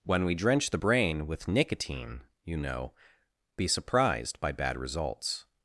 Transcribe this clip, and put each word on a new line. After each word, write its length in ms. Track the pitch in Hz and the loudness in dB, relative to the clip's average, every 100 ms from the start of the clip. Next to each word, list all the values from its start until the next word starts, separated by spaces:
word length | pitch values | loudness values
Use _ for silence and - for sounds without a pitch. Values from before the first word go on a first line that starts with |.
When 220 | - 90 | 2 2
we 100 | 90 | 2
drench 340 | 85 107 139 - | 2 4 2 2
the 80 | |
brain 520 | 87 98 123 95 76 76 | 0 2 4 4 0 -2
with 200 | 80 - | -4 0
nicotine, 720 | 104 156 - - 73 117 58 - _ | 2 2 -2 -4 -6 -8 -12 -16 _
you 120 | - 82 | -6 -4
know, 360 | 71 64 65 _ - _ _ _ _ - | -2 -4 -6 _ -20 _ _ _ _ -4
be 100 | 90 | 0
surprised 720 | - - 123 131 60 58 - | -2 2 2 4 0 -4 -4
by 120 | 76 | -4
bad 260 | 69 67 64 | 0 -2 -2
results." 680 | 65 78 73 - - - - _ | -4 -4 -4 -4 -8 -8 -12 _